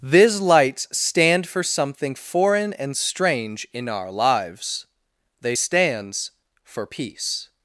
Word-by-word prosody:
These 200 - +6
lights 160 -8 +4
stand 175 +1 +3
for 180 - -3
something 145 -4 -2
foreign 200 +8 0
and 135 -5 -7
strange 115 - -1
in 120 0 -9
our 95 -4 -6
lives. 95 - -1 0.5
They 120 0 -2
stands 120 - 0 0.3
for - - -10
peace. - - -6
150 Hz, 120 wpm, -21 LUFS, 120-180 Hz, 0.5 s, These